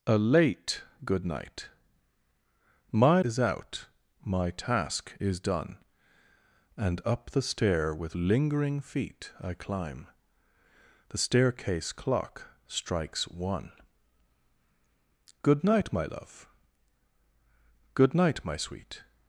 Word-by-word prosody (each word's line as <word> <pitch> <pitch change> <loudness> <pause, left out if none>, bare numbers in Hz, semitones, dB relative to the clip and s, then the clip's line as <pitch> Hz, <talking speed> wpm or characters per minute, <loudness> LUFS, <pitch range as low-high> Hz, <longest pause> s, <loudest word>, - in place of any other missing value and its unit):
A 110 -2 +6
LATE 140 +8 +4 0.2
GOOD 95 -2 -1
NIGHT 75 -8 -7 1.2
My 145 +11 +7
is 120 +1 -2
out, 120 - -1 0.4
my 90 -2 -1
task 90 - -2
is 95 -3 -1
done, 95 -5 -3 1.0
And 85 -1 -2
up 120 +1 -1
the 135 - +1
stair 85 -11 +1
with 80 +1 -8
lingering 145 +10 +1
feet 140 - -7
I 90 -2 -6
climb. 85 -7 -7 1.0
The - - -8
staircase 125 -9 +2
clock - - -3 0.2
strikes - - -3
one. 90 +2 -6 1.7
Good 145 +2 +4
night, 210 -2 +4
my - - -1
love! - - -14 1.5
good 135 0 +6
night, 170 -5 +3
my - - -4
sweet! - - -8
105 Hz, 105 wpm, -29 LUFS, 90-135 Hz, 1.7 s, My